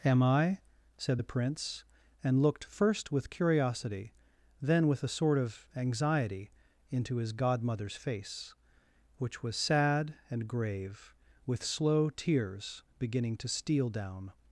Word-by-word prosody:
"Am 130 -2 +6
I?" 150 +9 +5 0.4
said 130 -4 0
the 120 - -2
Prince, 130 +6 -3 0.4
and 130 0 +4
looked 150 +1 +3
first 210 +1 +1
with 140 -3 -1
curiosity, 125 - +1 0.5
then 160 +3 +5
with 145 -4 +2
a 135 - -1
sort 150 +1 +3
of 120 -4 -4
anxiety, 125 -5 0 0.4
into 125 -1 -2
his 115 -2 -2
godmother's 115 -4 -1
face, 115 -9 -7 0.6
which 120 -3 -5
was 115 -3 -4
sad 150 0 +3 0.2
and 115 -2 -4
grave, 105 - -5 0.3
with 125 -3 -2
slow 155 0 +3
tears 110 - -2
beginning 120 -2 -1
to 125 - -7
steal 140 0 +1
down. 95 -3 -8
125 Hz, 130 wpm, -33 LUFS, 110-145 Hz, 0.6 s, Am